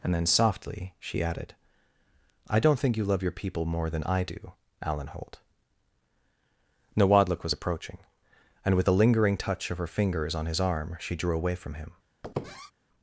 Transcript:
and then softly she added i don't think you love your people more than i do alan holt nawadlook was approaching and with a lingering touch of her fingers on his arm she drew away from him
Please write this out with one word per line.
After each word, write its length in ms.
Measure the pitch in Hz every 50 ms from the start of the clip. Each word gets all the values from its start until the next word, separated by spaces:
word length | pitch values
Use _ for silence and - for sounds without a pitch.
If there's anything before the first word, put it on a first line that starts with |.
| -
and 100 | 90 87
then 120 | 82 85
softly 680 | 85 - - 117 110 - - - - - - 90 92 _ _
she 240 | - - - - 82
added 320 | 82 85 - - - - _ _ _ _ _ _ _ _ _ _ _ _ _ _ _ _ _ _ -
i 100 | 107 113
don't 200 | 120 156 147 127
think 180 | - 131 113
you 80 | 110 104
love 160 | 98 98 90
your 100 | 92 90
people 340 | - - - 92 - 82 82
more 240 | 82 82 82 82 80
than 140 | 80 80 -
i 200 | - 92 92 92
do 300 | - - - - 87 - _ _ _ _ _
alan 260 | - 156 151 - 139
holt 320 | - - - - - - - _ _ _ _ _ _ _ _ _ _ _ _ _ _ _ _ _ _ _ _ _ _ _ _ _ _ _ _ _ _ _
nawadlook 480 | 107 101 95 101 101 98 90 90 - -
was 100 | 80
approaching 480 | 78 - - - 85 80 - - - - - _ _ _ _ _ _ _ _ _ _ _ _
and 100 | 98 95
with 120 | 90 92
a 60 | 95
lingering 440 | 92 95 107 120 117 113 107 101 98
touch 340 | - - - 95 - - -
of 60 | 110
her 100 | 92 87
fingers 480 | 80 - - 104 98 87 82 76 78 82
on 120 | 80 78
his 140 | 80 80 85
arm 360 | 92 92 85 78 76 80 82 -
she 160 | - - 90
drew 200 | 80 - 87 82
away 200 | 80 82 90 90
from 200 | - - - 73
him 180 | 76 76 78 - _ _ _ _ _ - - - - - - 807 1077 1077 1077 _ _ _ _ _ _